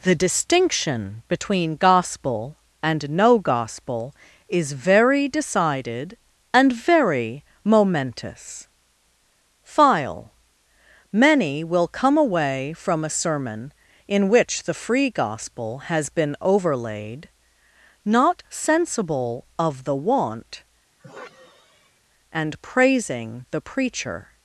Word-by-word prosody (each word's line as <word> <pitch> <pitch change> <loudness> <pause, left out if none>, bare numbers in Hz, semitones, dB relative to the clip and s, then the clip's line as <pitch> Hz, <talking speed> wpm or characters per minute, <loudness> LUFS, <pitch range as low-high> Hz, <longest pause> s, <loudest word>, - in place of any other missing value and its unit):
The 185 0 +4
distinction 165 - +1
between 175 -2 -2
Gospel 150 - +1 0.2
and 155 -1 -1
no 215 +11 +5
Gospel 120 - -4 0.3
is 170 -5 -2
very 225 - +4
decided 155 - -3 0.3
and 255 +2 +6
very 175 - +1 0.2
momentous; 190 - 0 0.9
file - - +2 0.8
many 215 - +4
will 170 +1 0
come 265 - +2
away 150 - 0
from 165 -2 -3
a 155 - -6
sermon 140 -6 -4 0.3
in 200 -1 +1
which 240 +5 +3
the 170 - -4
free 255 - 0
gospel 115 - -6
has 155 -4 -2
been 150 -4 -2
overlaid, 135 - -2 0.7
not 245 +12 +3
sensible 170 - -2
of 155 -6 -2
the 140 0 -2
want, 140 - -3 1.7
and 155 -2 -5
praising 130 - 0
the 155 - -5
preacher. 260 -4 -5
165 Hz, 95 wpm, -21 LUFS, -, 1.7 s, and